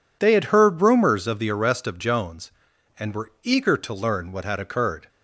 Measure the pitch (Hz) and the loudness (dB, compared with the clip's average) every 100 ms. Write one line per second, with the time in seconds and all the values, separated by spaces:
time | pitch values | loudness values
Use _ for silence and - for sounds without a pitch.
0 | _ _ 208 214 - 214 208 160 208 247 | _ _ 2 2 4 4 4 4 4 6
1 | 180 104 98 107 110 104 113 127 - 87 | 4 2 -2 -4 -4 0 0 0 -6 -4
2 | 110 120 90 82 - _ _ _ _ _ | -2 -2 -4 -12 -20 _ _ _ _ _
3 | 107 101 110 _ 240 262 262 151 - 98 | -8 -8 -12 _ -2 0 2 -2 -4 -4
4 | 113 98 87 92 92 98 95 123 117 78 | -2 -4 -6 -8 -6 -8 -6 -4 -4 -4
5 | - _ | -16 _